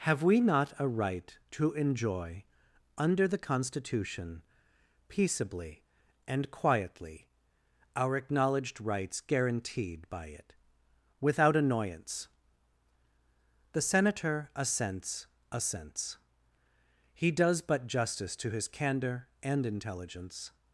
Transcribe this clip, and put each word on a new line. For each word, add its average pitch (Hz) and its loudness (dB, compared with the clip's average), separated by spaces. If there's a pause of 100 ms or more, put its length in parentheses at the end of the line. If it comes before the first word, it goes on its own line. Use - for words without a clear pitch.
Have 151 2
we 208 8
not 147 4
a 143 2
right 101 -2 (140)
to 151 2
enjoy, 110 0 (540)
under 180 4
the 185 0
Constitution, 113 -4 (680)
peaceably 95 -2 (440)
and 135 -2
quietly, 92 -2 (680)
our 131 0
acknowledged 135 0
rights 101 -4
guaranteed 117 -2
by 82 -10
it, - -18 (640)
without 151 4
annoyance? 113 0 (1400)
The - 0
Senator 170 2
assents 101 -4 (240)
assents. 87 -6 (960)
He 170 0
does 170 4
but 143 0
justice 110 -2
to 113 -4
his 107 -4
candor 131 -2 (160)
and 139 0
intelligence. 92 -8 (240)